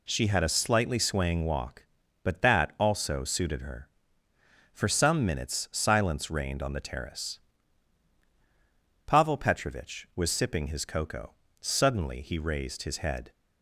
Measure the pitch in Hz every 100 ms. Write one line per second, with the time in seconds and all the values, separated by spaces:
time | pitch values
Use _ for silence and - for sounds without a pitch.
0 | - - 107 98 80 - - 117 120 120
1 | - 101 87 85 80 73 60 - _ _
2 | _ _ - 87 123 101 76 - 107 104
3 | - 69 67 - 85 73 69 62 - _
4 | _ _ _ _ _ _ _ - 104 -
5 | 147 165 104 69 64 - - - - 107
6 | 95 73 - 78 67 69 67 71 - 67
7 | 62 - - - _ _ _ _ _ _
8 | _ _ _ _ _ _ _ _ _ _
9 | - 147 156 143 107 87 - 64 - -
10 | - - 85 - - 85 71 73 - 80
11 | 78 62 55 _ _ _ - - 139 117
12 | 71 62 65 82 80 73 65 - - -
13 | 78 65 64 _ _ _